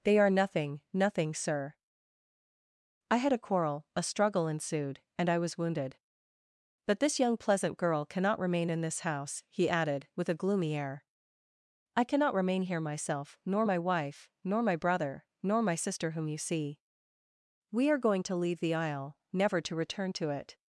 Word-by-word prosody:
"They 210 0 +7
are 200 -1 +8
nothing 175 -7 +1
nothing, 190 -5 +2
sir. 150 -2 -2 1.3
I 225 - +6
had 280 +4 +2
a 255 - +5
quarrel 155 -9 -1
a - - 0
struggle 200 -2 +2
ensued, 145 -2 -3 0.2
and 175 0 +2
I 170 - +4
was 170 -1 -2
wounded. 165 -6 -2 0.9
But 205 -1 +2
this 295 +1 +3
young 240 -4 +3
pleasant 195 -5 +1
girl 165 -4 +1
cannot 195 +7 +1
remain 175 -2 +1
in 165 0 -1
this 160 -1 -2
house," 145 -5 -4
he 175 -3 +1
added, 145 -5 0
with 175 - -2
a 175 -2 -1
gloomy 185 -5 +1
air. 140 -1 -6 0.9
"I 240 - +5
cannot 285 +2 +3
remain 185 0 +2
here 180 -3 -2
myself 150 -1 -4
nor 205 +4 +2
my 195 -5 +3
wife, 170 -5 -2
nor 210 +5 +1
my 195 -5 +3
brother, 165 -4 -1 0.2
nor 215 +4 +3
my 175 -6 +2
sister, 165 -1 -2
whom 160 -1 -4
you 150 0 -4
see. 150 -2 -3 0.9
We 260 +7 +3
are 300 - +5
going 210 -7 +2
to 185 -1 -2
leave 175 -1 -1
the 165 -1 +1
isle, 145 -3 -3
never 190 -2 +2
to 165 - -5
return 185 +4 -3
to 160 -5 -2
it." 140 -1 -7
175 Hz, 175 wpm, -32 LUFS, 155-195 Hz, 1.3 s, are